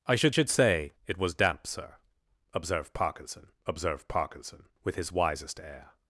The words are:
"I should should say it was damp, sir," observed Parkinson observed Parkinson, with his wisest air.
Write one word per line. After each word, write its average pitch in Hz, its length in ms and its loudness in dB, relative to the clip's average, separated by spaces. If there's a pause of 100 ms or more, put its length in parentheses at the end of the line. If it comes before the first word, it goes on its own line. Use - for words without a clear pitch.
"I 127 80 4
should 135 200 4
should 143 200 4
say 85 440 4 (140)
it 92 120 -4
was 90 160 2
damp, 87 320 2
sir," - 300 -10 (560)
observed 82 400 -4
Parkinson - 560 -6 (160)
observed 78 420 -4
Parkinson, 82 580 -6 (180)
with 92 120 -4
his 87 180 -6
wisest 82 460 -2
air. 71 320 -16 (200)